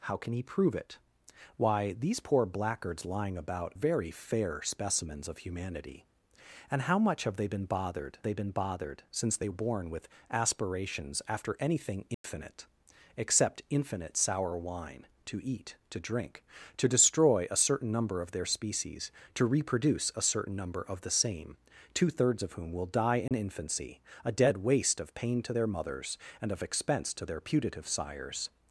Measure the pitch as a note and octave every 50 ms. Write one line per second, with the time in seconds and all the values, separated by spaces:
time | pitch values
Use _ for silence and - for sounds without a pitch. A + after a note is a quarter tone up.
0 | - - G2+ G2 - A#2 A#2 A#2+ B2+ - - - G3 E3 - E2 - - - -
1 | _ _ _ _ _ - _ - - - - - A2 A2 G#2+ G#2 G#2 G2+ - A2+
2 | B2+ F3 A#3+ - _ - D3 C3 A2+ F2+ F2+ G2 G#2+ G#2+ A2+ - - F#2 E2+ -
3 | - F2 F#2 G#2 G#2 G2 F#2 F2 D#2 F2+ F2+ F2+ E2+ E2 - F#2+ A#2+ D#3 E3+ C3+
4 | F2+ D#2+ - - - - A#2 A2+ G#2+ F2 D2+ - - - - - G2+ G2 - -
5 | F2 D#2+ D2 D2 D2 F2 D#2 - - F2+ E2+ F2 F2+ F#2+ E2+ D2+ - B1+ C2+ -
6 | _ _ _ _ _ _ _ - - - - - - - C#3+ C3+ B2+ C#3 F3+ G#3
7 | A3 G#3 E3 - - A#2+ F#2+ - G#2 G2 G#2+ G2 F#2+ F2+ G2+ F#2+ F#2+ F2+ F2 D#2
8 | C#2 C2+ - - - A2 G#2 G#2 G2+ G2 F#2 G#2 F#2+ F#2+ F#2 F2+ - C#2+ C#2 -
9 | - _ - - - A2+ G#2+ - - G2+ F2+ F#2 A2 A#2+ A#2 G2+ F2 E2 D#2+ D#2+
10 | - - - - - - - A#2 A#2 - - - A2+ F#2 F#2 F#2 F#2+ F#2+ - -
11 | D2+ C#2 C#2+ - - - G#2+ G#2+ - A2+ G#2 - C#3 D3+ E3+ D3+ - - G2+ G2
12 | - _ - _ - - - E2 - - _ - - _ _ _ _ - - -
13 | - - - - A2+ - - - C3 G#2+ - - - _ C#3+ C#3+ C#3 - A2+ F#2
14 | E2 D2+ - - - - F#2+ F#2+ F#2+ F2 F2 F2 E2+ F2 F2+ F2 E2 E2 - -
15 | - _ _ _ _ - - G2 - C3+ B2+ G#2 - - - _ _ _ - -
16 | D#2+ - A2 A#2+ F#2 C2+ _ - _ _ - - - - - - - B2 B2 A#2
17 | - - - D#3 D#3+ D3 A#2 F#2+ F2 - G2 - - - C#3 - B2+ A2 A2 A#2
18 | A#2 G#2 G2 F2+ F2 E2+ - F#2 F2 - - - - G#2+ G#2 - - - D#2 -
19 | - - _ - - - _ - C3 A2+ C3 D#3 D3 - - A#2+ A#2 D#3 - -
20 | - - - A2+ - - - A2 - - G2 F#2+ F#2+ F2+ E2+ F2+ - - G2 F#2+
21 | - F2+ - - - A#2+ G2 D#2+ D#2+ - - _ _ - - - - - _ -
22 | F3+ E3 - - B2 B2+ A#2+ - G2+ F2+ - - E2+ E2 F2 F2 F2+ F2 - A#2
23 | A2 A#2+ A#2+ A#2+ F#2 C3 C3 A#2 G#2 F#2+ - - E2 D2+ - - C#2 B1 - _
24 | _ - - - - A#2+ G#2 - B2 C3+ F#2+ F#2+ F#2+ A#2 C#3 B2 - - - -
25 | E2 - _ - - A#2+ B2 A#2+ A2+ - A#2+ A#2 A2+ A2 G2 E2 D2+ D2 C2+ C2+
26 | C2 - - - - - - - - G#2+ G2 - F2+ - - - - - D3 G#2+
27 | - - - - - E2 E2 D#2 - - - D3+ - G2+ - D#2+ D2+ - - -
28 | D2+ D2 C#2+ C#2 C2 C2+ C2+ - - - _ _ _ _